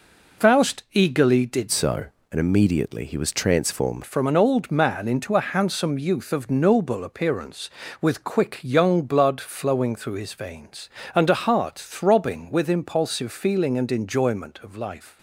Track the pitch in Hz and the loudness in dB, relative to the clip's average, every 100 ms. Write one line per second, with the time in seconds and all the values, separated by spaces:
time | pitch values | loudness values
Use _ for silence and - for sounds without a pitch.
0 | _ _ _ _ 214 262 262 - _ 202 | _ _ _ _ 6 6 2 -2 _ 2
1 | 185 135 131 127 123 131 98 - 71 58 | 4 4 6 4 2 -4 -2 0 0 -2
2 | - _ _ 78 85 98 101 82 57 55 | -8 _ _ -2 2 4 4 2 -2 -6
3 | 67 76 78 - 101 85 69 - 65 60 | -8 -6 -4 -2 2 2 0 -2 -4 -4
4 | - 147 135 156 233 262 - 147 147 95 | -4 -2 2 4 4 2 0 0 0 0
5 | 107 127 - 208 - 180 196 - 165 139 | -2 -2 0 -2 0 -2 -2 -2 -2 -2
6 | 151 160 - 156 123 135 170 233 147 104 | -2 -4 -2 -6 -2 2 4 2 0 -6
7 | 90 - 165 107 69 - - - - - | -8 -4 -2 -2 -8 -14 -16 -16 -18 -2
8 | 160 139 - - 202 - 131 147 180 180 | -2 -2 -4 -2 -2 -4 0 2 4 2
9 | 135 143 139 131 - - 139 135 123 113 | 2 2 2 0 -12 -6 -2 0 0 -4
10 | - 101 104 - 95 82 73 - - - | -6 -8 -10 -12 -12 -12 -18 -20 -20 -18
11 | - 175 165 180 - 226 82 - - - | -2 0 2 2 2 0 0 -8 -16 -2
12 | 175 220 139 82 85 156 156 175 - 160 | 2 4 2 -8 -4 -2 0 -2 -2 -4
13 | 156 - 120 - 196 196 156 127 123 120 | -2 -4 -8 -4 -2 0 0 0 0 -2
14 | 101 131 127 101 76 - 104 101 110 82 | -2 0 0 0 -8 -16 -16 -10 -10 -10
15 | - _ | -18 _